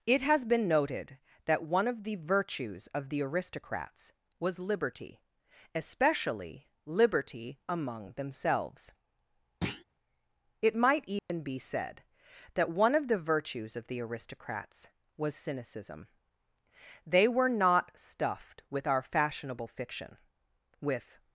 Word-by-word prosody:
It 255 +4 +5
has 300 -1 +5
been 230 -2 +3
noted 140 -4 +1 0.3
that 155 0 +3
one 180 +7 +2
of 240 -4 -3
the 215 0 -4
virtues 150 - 0
of 140 -1 -6
the 145 0 -2
aristocrats 180 +6 -3 0.3
was 180 +1 0
liberty, 200 +3 -4 0.5
especially 135 - +1 0.2
liberty 140 - +2
among 120 - -5
themselves. 140 -1 +1 1.7
It 225 0 +5
might 265 +5 +5
even 180 -5 -5
be 135 -2 -6
said - - -2 0.5
that 170 -2 +2
one 220 - +5
of 300 -4 +3
the 225 -3 +3
virtues 155 -9 0
of 115 -1 -8
the 125 -1 -6
aristocrats 115 0 -4 0.3
was 150 -2 0
cynicism. 125 - -2 1.0
They 180 +7 +7
were 255 +1 +4
not 185 -7 +4
stuffed - - -2
with 140 +2 -4
our 135 -2 +3
fashionable 135 -5 -1
fiction, - - -8 0.6
with - - -4
160 Hz, 120 wpm, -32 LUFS, 135-210 Hz, 1.7 s, They